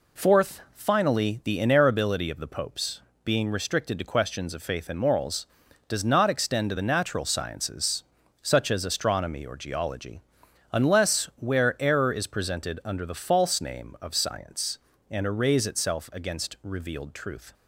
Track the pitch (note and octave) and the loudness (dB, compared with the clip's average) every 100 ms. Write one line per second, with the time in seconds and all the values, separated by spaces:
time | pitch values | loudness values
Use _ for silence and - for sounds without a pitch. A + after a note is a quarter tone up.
0 | _ - F#3+ G3 F#3+ - - - - G#3 | _ 0 6 6 6 -6 -20 -6 0 2
1 | E3 A2+ G#2+ A2 - G2 A#2 C#3 C#3+ A2 | 4 4 2 0 -2 2 6 6 6 4
2 | G#2 F#2+ E2+ D#2 D#2 - D2+ - - - | 2 0 -2 -4 -8 -6 -8 -6 -6 -8
3 | _ _ - A2 G#2+ G#2 - D#3+ - G2 | _ _ -2 0 2 -2 0 -2 -2 -6
4 | - A#2+ G2+ - F2 E2 - F2+ - E2+ | 0 2 2 -2 -6 -6 -4 -4 -4 -2
5 | C3+ G#2 C#2 - - _ _ _ _ G#2+ | 2 2 -2 -6 -10 _ _ _ _ -2
6 | G#2+ D3+ G3+ B2+ - A#2 G#2+ F#2 G2+ D#3+ | 2 4 4 0 -2 0 0 0 0 0
7 | F3+ - C#2 - A#1+ G1+ - G#1 - - | -2 -4 -2 -4 -4 -8 -8 -4 -4 -4
8 | _ _ _ _ - D3 - G2+ F#2 - | _ _ _ _ 2 2 2 -2 -2 -2
9 | A2+ F#2+ F2 D2 C2+ C2 C#2+ C#2 E2 C2 | 0 0 -2 -6 -10 -12 -6 -4 -4 -6
10 | B1+ A1 _ _ - _ _ A2+ C3+ G#3 | -14 -16 _ _ -20 _ _ 2 4 6
11 | G3+ - - _ A#2+ C3 B2 - C#3+ D3 | 4 2 -2 _ 0 2 2 2 2 2
12 | B2+ G#2+ G2 G#2+ F#2 F2 F2 E2 G#2+ F#2+ | 2 0 -4 -4 -2 -4 -4 -6 -6 -6
13 | E2+ E2+ - F3+ F3+ - C#2+ B1 A#1 - | -6 -8 2 2 4 0 -4 -8 -12 -14
14 | F2 - - G1+ - - - - _ _ | -6 -2 -4 -6 -12 -6 -6 -6 _ _
15 | _ G#2 G2+ G#2 B2+ C#3 G#2+ - F#2+ D#2+ | _ -2 -2 0 2 2 2 -2 -2 -2
16 | - F#2 F2+ E2 - - G2+ F#2+ E2+ D2+ | -6 -8 -6 -6 -8 -10 -8 -6 -6 -8
17 | C#2+ - G#2 C2 - _ | -8 -10 -10 -10 -14 _